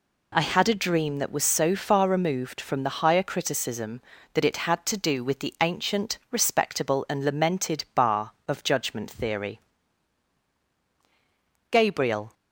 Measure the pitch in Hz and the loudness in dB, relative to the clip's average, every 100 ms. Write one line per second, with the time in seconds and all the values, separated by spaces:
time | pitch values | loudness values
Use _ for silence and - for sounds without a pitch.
0 | _ _ _ 160 151 185 190 202 180 170 | _ _ _ 0 2 4 4 2 0 0
1 | 151 143 139 143 - - 160 196 - 202 | 0 -4 -4 -2 0 2 2 2 4 4
2 | 190 185 170 131 127 - - 135 135 - | 6 2 2 -2 -4 -10 -6 -4 -4 2
3 | 160 175 190 185 - 151 - 117 110 123 | 4 4 0 -6 -4 -4 -4 -6 -8 -10
4 | _ - - - 147 - - 170 - 208 | _ -20 -4 0 0 0 -2 -2 -2 -4
5 | 165 131 123 135 - - 165 175 - 202 | -2 -2 -2 -4 -6 -2 -2 -2 -4 -2
6 | 202 - _ 233 - - - - 143 135 | -4 -8 _ -2 0 0 -2 -4 -2 -2
7 | - 143 143 143 160 185 - 151 - - | -2 -2 -2 0 0 0 -4 -4 -2 2
8 | 120 104 110 _ - 143 - 135 - 113 | 2 2 -4 _ -8 -6 0 0 0 -8
9 | 104 - 117 104 101 110 _ _ _ _ | -10 -6 -4 -4 -6 -10 _ _ _ _
10 | _ _ _ _ _ _ _ _ _ _ | _ _ _ _ _ _ _ _ _ _
11 | _ _ _ _ _ _ _ 233 220 165 | _ _ _ _ _ _ _ 4 4 2
12 | 127 107 107 _ _ | 0 0 -4 _ _